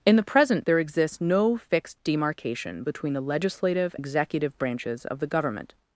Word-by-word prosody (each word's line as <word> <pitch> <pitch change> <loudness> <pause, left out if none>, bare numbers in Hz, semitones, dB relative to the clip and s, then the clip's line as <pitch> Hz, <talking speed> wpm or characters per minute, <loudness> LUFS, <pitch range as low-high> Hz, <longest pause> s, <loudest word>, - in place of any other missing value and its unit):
In 205 +2 +8
the 220 - +6
present 275 +2 +4
there 165 0 +5
exists 160 +1 -1
no 195 +7 +3
fixed 175 -8 -3
demarcation 150 - -3
between 150 -1 -4
the 135 - -2
legislative 180 +4 -1
executive 150 +1 -2
branches 120 -2 -4
of 125 - -7
the 150 - -2
Government. 145 -8 -3
155 Hz, 160 wpm, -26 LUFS, 140-180 Hz, -, In